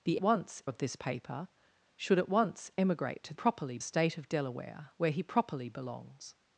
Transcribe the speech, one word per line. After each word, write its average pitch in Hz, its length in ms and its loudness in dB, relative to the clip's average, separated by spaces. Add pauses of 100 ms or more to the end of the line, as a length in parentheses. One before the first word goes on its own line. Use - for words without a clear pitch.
The 170 180 2
once 196 460 2
of 131 120 -6
this - 180 -4
paper 135 540 -6 (480)
should 180 220 4
at 185 100 0
once 202 480 0
emigrate 165 480 2
to - 80 -12
properly 143 480 0
State 160 360 2
of 151 120 -12
Delaware, 139 680 -4
where 165 140 2
he 156 120 -2
properly 135 460 0
belongs. 123 680 -10 (220)